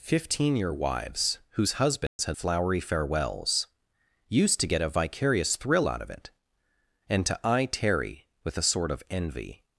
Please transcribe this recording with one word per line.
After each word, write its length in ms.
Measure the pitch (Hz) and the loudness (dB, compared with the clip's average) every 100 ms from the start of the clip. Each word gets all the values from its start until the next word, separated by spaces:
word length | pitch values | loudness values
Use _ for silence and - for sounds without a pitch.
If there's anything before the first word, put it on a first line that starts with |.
Fifteen 560 | - 160 - - 147 131 | 2 0 0 0 2 2
year 160 | 92 | 0
wives 640 | 73 71 62 - - - - _ | 0 0 0 -4 -2 -2 -2 _
whose 220 | - 104 | 0 0
husbands 520 | - 143 135 78 - | 2 0 2 -4 -4
had 100 | - | -4
flowery 500 | 76 87 85 90 92 | -2 0 2 2 0
farewells 840 | - 80 73 76 65 50 - - - _ _ _ _ _ _ | 0 -2 0 0 0 -4 -2 -2 -2 _ _ _ _ _ _
used 320 | 117 202 - | 2 4 2
to 80 | 85 | 2
get 140 | 82 | 0
a 80 | 80 | 2
vicarious 680 | 85 82 - 139 113 78 | 0 -2 0 0 2 0
thrill 320 | - 127 170 107 | -2 0 2 2
out 140 | 60 | -2
of 80 | - | -8
it, 220 | - - _ _ _ _ _ _ _ - | -12 -16 _ _ _ _ _ _ _ -2
and 200 | 101 90 | 0 0
to 120 | - | -2
eye 220 | 113 123 131 | 0 2 0
Terry 600 | - 107 85 53 - _ _ | 0 0 2 -2 -10 _ _
with 140 | 82 - | -6 -2
a 60 | |
sort 280 | - 92 82 | -2 0 -2
of 120 | 69 - | -4 -4
envy. 540 | 92 85 64 50 50 _ | -4 -4 -6 -12 -14 _